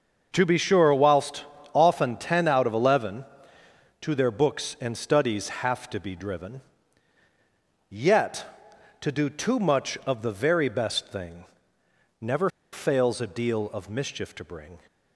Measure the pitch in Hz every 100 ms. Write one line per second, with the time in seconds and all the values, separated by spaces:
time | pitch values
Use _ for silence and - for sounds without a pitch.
0 | _ _ _ - 175 170 - 190 156 139
1 | 147 143 139 - - - - 139 170 -
2 | 131 113 - 175 165 131 123 110 127 139
3 | 107 107 135 - - - - _ _ _
4 | - 139 127 101 147 - - - 123 113
5 | - 147 127 104 - - 127 123 - 104
6 | 95 90 98 87 90 131 _ _ _ _
7 | _ _ _ _ _ _ _ _ _ 98
8 | 147 208 101 - - - - - - _
9 | 156 139 147 147 - 254 175 135 - -
10 | - 123 117 98 143 170 135 107 107 -
11 | - 101 87 85 - _ _ _ _ _
12 | _ _ 113 147 185 _ _ - - 135
13 | 123 113 110 87 120 110 104 107 90 110
14 | 139 - 98 - - 85 78 85 _ _
15 | _